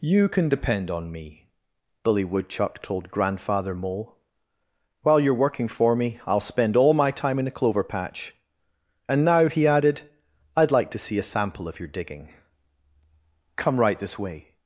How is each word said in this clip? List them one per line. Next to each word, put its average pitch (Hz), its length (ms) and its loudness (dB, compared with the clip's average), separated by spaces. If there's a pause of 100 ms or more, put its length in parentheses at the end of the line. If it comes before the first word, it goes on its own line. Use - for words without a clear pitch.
"You 196 260 4
can 170 200 0
depend 107 400 0
on 82 220 -6
me," 80 340 -14 (580)
Billy 104 200 2
Woodchuck 95 580 -4
told 92 300 -8
Grandfather 98 640 -2
Mole. 92 420 -8 (880)
"While 151 160 6
you're 135 240 2
working 135 240 -2
for 117 280 2
me 120 300 -2
I'll 101 140 2
spend 110 360 0
all 139 200 6
my 139 160 2
time 135 260 -2
in 131 80 -2
the 131 60 -6
clover 107 320 0
patch... - 500 -8 (760)
And 139 160 0
now," 165 240 4
he 151 200 0
added, 147 420 2 (480)
"I'd 160 140 4
like 127 180 2
to 104 100 -6
see 101 200 0
a 101 40 -2
sample 101 440 -4
of 82 120 -12
your 87 80 -10
digging." 76 460 -12 (1200)
"Come 135 220 0
right 107 200 2
this - 180 -6
way!" 87 380 -10 (100)